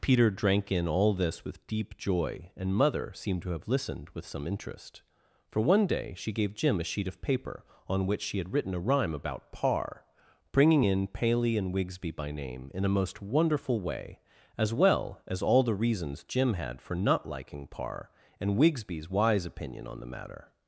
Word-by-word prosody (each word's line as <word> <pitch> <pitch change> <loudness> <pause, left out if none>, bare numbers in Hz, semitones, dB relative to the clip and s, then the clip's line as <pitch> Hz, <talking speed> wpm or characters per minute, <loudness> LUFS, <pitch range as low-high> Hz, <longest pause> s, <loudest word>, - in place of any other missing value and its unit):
Peter 120 -4 +6
drank 100 -1 +1
in 85 -3 +1
all 100 +6 +4
this 90 -4 -2
with - - -10
deep 110 -2 -4
joy, 90 -1 -2
and 95 0 -2
Mother 135 -3 +2
seemed 90 -2 -3
to 90 - -4
have 80 -3 -6
listened 135 +3 -2
with - - -10
some 70 - -7
interest, 100 +3 -8 0.5
for 110 - +1
one 200 - +6
day 175 - -2
she 110 - -4
gave 105 -1 -1
Jim 105 -3 +2
a 85 - -3
sheet 95 +2 -2
of 95 - -8
paper 130 -1 -2 0.2
on 95 0 0
which 105 +2 0
she 105 -1 -2
had 90 0 -5
written 95 - 0
a 90 - -2
rhyme 120 - +2
about 75 - -7
Parr, - - -1 0.5
bringing 145 0 +7
in 95 -3 +2
Paley 115 +1 +1
and 95 -3 -1
Wigsby 90 -3 -3
by 75 -1 -5
name 65 -2 -8
in 95 +2 -2
a 100 0 +2
most 95 0 -1
wonderful 140 +1 +1
way, 90 - -6 0.4
as 110 0 +1
well - - +3
as 95 0 -4
all 130 0 +6
the 115 -3 +1
reasons 95 -10 -1
Jim 130 -2 +1
had 75 -9 -5
for 90 - -6
not 90 - +2
liking 70 -1 -9
Parr, - - -8 0.3
and 100 0 0
Wigsby's 105 - +2
wise 105 -1 +3
opinion 85 - -9
on - - -10
the - - -11
matter. 60 - -12
100 Hz, 195 wpm, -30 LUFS, 90-115 Hz, 0.5 s, bringing